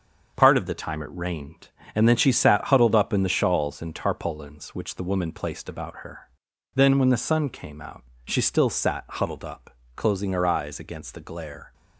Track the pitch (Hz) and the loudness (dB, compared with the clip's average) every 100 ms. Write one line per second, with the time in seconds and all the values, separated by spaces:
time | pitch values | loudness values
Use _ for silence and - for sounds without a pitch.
0 | _ _ _ - 135 139 90 87 - 78 | _ _ _ 6 6 6 0 -6 -4 -6
1 | 76 85 87 82 71 - - _ - 110 | -6 -6 -4 -4 -8 -14 -20 _ -6 4
2 | 113 117 135 120 123 104 - 131 117 110 | 4 6 4 4 4 4 4 4 6 4
3 | - 101 95 - 101 87 73 - 82 80 | 4 2 0 2 2 2 0 -4 -10 -4
4 | 101 90 87 76 73 73 - 90 87 - | -2 -2 -4 -6 -12 -14 -10 -8 -8 -6
5 | 90 98 85 - 85 80 - 82 80 - | -2 -2 -2 -4 -6 -6 -10 -8 -10 -10
6 | 73 76 - _ _ _ _ 131 139 139 | -14 -16 -20 _ _ _ _ 2 4 4
7 | 131 120 - 156 143 - 78 73 73 - | 2 0 0 0 0 -8 -14 -12 -14 -14
8 | - - - - 120 - 127 - - 73 | -20 -20 -4 -2 0 2 0 0 -2 -4
9 | - - 95 76 78 76 - _ _ - | -10 -4 -4 -4 -10 -12 -18 _ _ -2
10 | 113 95 98 92 90 82 73 73 80 82 | 0 0 -2 0 0 0 -4 -10 -10 -10
11 | - - - 85 78 71 - _ _ | -10 -14 -12 -10 -10 -12 -18 _ _